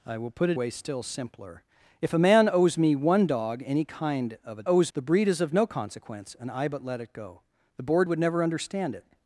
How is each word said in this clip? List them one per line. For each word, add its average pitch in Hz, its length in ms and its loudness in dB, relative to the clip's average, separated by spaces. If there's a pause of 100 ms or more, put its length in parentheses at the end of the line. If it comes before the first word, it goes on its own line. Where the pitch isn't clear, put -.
I 113 120 -8
will 117 140 -8
put 175 180 -2
it 165 100 0
way 123 160 -2
still 131 320 -8
simpler. 110 600 -12 (360)
If 165 140 -2
a 165 40 4
man 208 340 8
owes 180 260 4
me 156 180 4
one 170 320 4
dog 120 360 -4
any 143 200 -2
kind 135 600 -4
of 110 140 -12
a 107 80 -16
owes, 180 260 4
the 143 80 -4
breed 170 260 2
is 175 140 0
of 151 120 -2
no 214 140 2
consequence 104 720 -10
and 120 120 -10
I 131 180 -2
but 143 160 -6
let 127 160 -6
it 117 120 -14
go; 92 280 -14 (340)
the 131 80 -12
board 170 260 2
would 170 120 -2
never 170 240 0
understand 165 520 -4
it. 90 120 -16 (180)